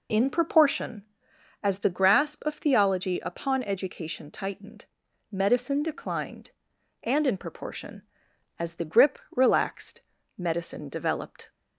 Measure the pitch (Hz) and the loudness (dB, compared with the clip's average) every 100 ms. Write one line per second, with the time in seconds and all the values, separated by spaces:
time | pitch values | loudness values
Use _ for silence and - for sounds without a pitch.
0 | _ 214 262 311 330 320 294 - 143 - | _ 0 2 0 4 4 4 2 -6 -8
1 | - _ _ _ _ _ 202 190 190 180 | -16 _ _ _ _ _ -2 0 -2 2
2 | 190 226 294 - 302 - 294 240 202 185 | 4 4 2 -2 -4 -2 2 4 4 2
3 | 185 180 - - 269 262 247 196 185 - | -2 -2 -4 -6 -2 -2 -2 -4 -4 -6
4 | 156 - 151 - 196 - - - - _ | -8 -8 -10 -8 -8 -8 -14 -16 -20 _
5 | _ _ _ 185 196 247 - 285 302 - | _ _ _ 0 2 2 2 0 -2 -6
6 | 190 165 143 - - _ _ _ _ _ | -6 -4 -6 -10 -16 _ _ _ _ _
7 | - 277 294 190 175 - - - - - | -2 2 2 0 -6 -8 -8 -8 -10 -12
8 | _ _ _ _ _ _ 170 - 156 226 | _ _ _ _ _ _ -4 -2 2 6
9 | 277 - - - 254 156 151 - - - | 4 2 -8 2 4 4 0 -2 -4 -4
10 | _ _ _ - 175 170 165 - 143 160 | _ _ _ -4 -2 0 -2 -4 -6 -4
11 | 165 147 - - - _ _ | -2 -2 -6 -12 -18 _ _